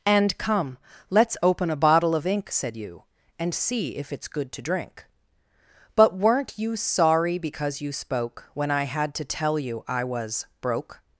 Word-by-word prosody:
And 205 -1 +4
"Come, 180 -13 -1 0.3
let's 225 +4 +4
open 180 -1 +3
a 155 - 0
bottle 165 +2 +5
of 155 - -2
ink," 200 +1 -1
Said 115 -4 -2
you, 105 -6 -11 0.3
"and 170 +1 -2
see 220 - -1
if 145 0 -7
it's 140 - -7
good 140 -4 -6
to - - -8
drink." 180 +4 -5 0.9
But 220 -3 +8
weren't 225 +7 +2
you 225 +1 -2
sorry 170 -4 +3
because 145 -4 -4
you 145 -1 -5
spoke 120 -4 -5
When 145 0 -2
I 145 0 +2
had 150 +2 -3
to 155 - -3
tell 155 +2 -1
you 120 -6 -5
I 125 -1 -1
was 115 -3 -4
"broke"? - - -4
155 Hz, 175 wpm, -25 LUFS, 140-185 Hz, 0.9 s, But